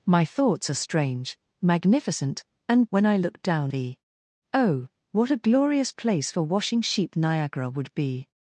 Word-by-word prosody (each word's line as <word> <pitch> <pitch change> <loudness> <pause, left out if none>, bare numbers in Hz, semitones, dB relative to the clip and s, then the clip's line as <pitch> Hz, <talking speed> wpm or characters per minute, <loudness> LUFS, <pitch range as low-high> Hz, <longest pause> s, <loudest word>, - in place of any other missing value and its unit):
"My 175 -3 +5
thoughts 240 - 0
are 145 - -2
strange, 130 -4 -2 0.2
magnificent, 180 - +1 0.2
and 240 -1 +5
When 195 +2 +3
I 210 -1 +4
look 175 -2 -3
down 155 -7 -1
thee; 130 -1 -5 0.5
Oh, 165 - +2 0.2
what 225 +6 +1
a 295 - +3
glorious 270 +4 +3
place 175 - -1
for 175 - -1
washing 205 +8 0
sheep 200 -6 -1
Niagara 155 -5 -1
would 135 +1 -7
be! 135 -3 -4
175 Hz, 155 wpm, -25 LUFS, 140-225 Hz, 0.5 s, My